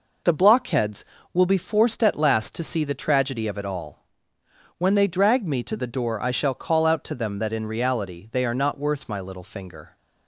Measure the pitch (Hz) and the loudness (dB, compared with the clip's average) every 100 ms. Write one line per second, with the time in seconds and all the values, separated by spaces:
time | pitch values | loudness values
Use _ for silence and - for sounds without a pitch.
0 | _ _ - 151 196 254 - 147 107 104 | _ _ -2 4 6 6 4 0 0 -4
1 | - - _ 175 180 190 - 214 226 - | -18 -20 _ 0 2 2 0 2 2 2
2 | 214 - 151 117 - - 165 165 143 135 | 0 4 2 2 0 -10 -6 -4 -2 -4
3 | - 143 135 120 107 98 98 92 76 - | 0 0 0 -2 -4 -4 -4 -6 -8 -14
4 | _ _ _ _ _ _ _ _ 180 208 | _ _ _ _ _ _ _ _ 0 2
5 | 202 175 202 254 190 131 120 120 123 127 | 2 2 2 2 0 -2 -2 -4 -4 -2
6 | 120 110 127 123 143 127 - 160 160 160 | -2 -2 -2 -2 -2 -4 0 2 2 0
7 | - 127 110 101 107 110 110 110 127 123 | -4 -4 -4 -2 -2 -2 -4 -2 0 -2
8 | 95 87 107 127 123 123 139 - 147 143 | -4 -8 -6 -2 -2 0 -2 -2 -4 -4
9 | - 101 95 92 90 101 92 80 78 _ | -4 -6 -6 -10 -10 -10 -10 -14 -18 _
10 | _ _ | _ _